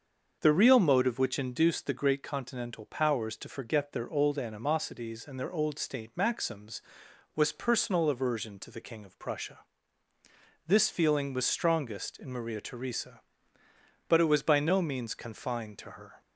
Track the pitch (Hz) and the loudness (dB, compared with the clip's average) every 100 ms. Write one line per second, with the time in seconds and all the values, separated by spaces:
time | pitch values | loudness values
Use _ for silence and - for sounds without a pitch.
0 | _ _ _ _ - 151 233 262 165 127 | _ _ _ _ 4 6 8 8 8 6
1 | 127 117 131 - 127 123 165 - - 123 | 4 2 0 0 -4 2 2 2 -4 0
2 | 143 139 - 143 123 127 120 - 107 - | 0 0 -4 -6 -6 -8 -8 -10 -12 -2
3 | 156 139 110 - - - 117 151 143 131 | 0 2 -2 -6 -10 -8 0 0 0 -6
4 | 120 156 147 143 117 107 131 170 - 120 | -2 0 0 0 -6 -4 -2 -2 -2 -8
5 | 117 113 - 131 131 170 151 147 - 123 | -8 -8 -10 -8 -6 -2 -2 -4 -8 -8
6 | 113 - 214 233 - 101 107 - - - | -8 -2 -2 -2 -8 -10 -12 -16 -16 -20
7 | - - _ - 151 - - 226 - 180 | -20 -20 _ 0 0 0 0 0 2 2
8 | 156 127 131 113 110 101 - 113 - 110 | 2 2 0 -2 -6 -12 -12 -12 -12 -14
9 | 101 _ - 107 - 135 _ _ _ _ | -14 _ -8 -6 -8 -14 _ _ _ _
10 | _ _ _ _ _ _ - 208 - - | _ _ _ _ _ _ 2 2 2 2
11 | 156 147 139 127 - - 170 165 120 104 | 2 2 0 -2 -2 0 2 2 0 -8
12 | - - 151 127 117 110 - 123 127 117 | -10 -10 -8 -6 -4 -6 -8 -8 -6 -6
13 | 131 120 _ _ _ _ _ _ _ _ | -10 -18 _ _ _ _ _ _ _ _
14 | _ 165 160 147 - 147 151 190 165 131 | _ 4 6 4 4 4 4 2 0 -4
15 | 117 - 117 107 131 120 107 104 104 104 | -6 -8 -10 -8 -4 -4 -6 -12 -16 -16
16 | 104 - _ | -18 -20 _